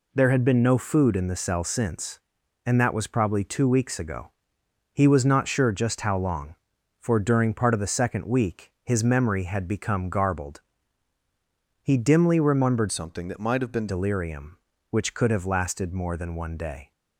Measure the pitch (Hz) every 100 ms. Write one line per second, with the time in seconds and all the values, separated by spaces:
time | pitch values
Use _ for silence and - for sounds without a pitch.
0 | _ 131 131 131 127 123 123 127 - 156
1 | 131 95 92 92 - 87 85 - 101 -
2 | - - _ _ _ _ - 123 123 107
3 | 101 117 107 104 98 - 135 131 123 -
4 | 80 62 - _ _ _ _ _ _ -
5 | 143 139 131 135 - - 127 95 113 -
6 | 110 95 92 82 73 - _ _ _ _
7 | - 113 101 117 113 104 120 110 101 -
8 | 120 104 90 127 98 - - _ - 120
9 | 117 127 120 98 90 101 87 101 - 98
10 | 92 98 98 78 73 73 _ _ _ _
11 | _ _ _ _ _ _ _ _ - 135
12 | 113 160 175 165 147 139 131 120 104 -
13 | 82 - 87 95 107 127 123 117 107 92
14 | 98 101 82 76 73 - _ _ _ 113
15 | - - 120 107 92 92 90 - 92 92
16 | 87 85 85 85 82 82 80 69 - _
17 | _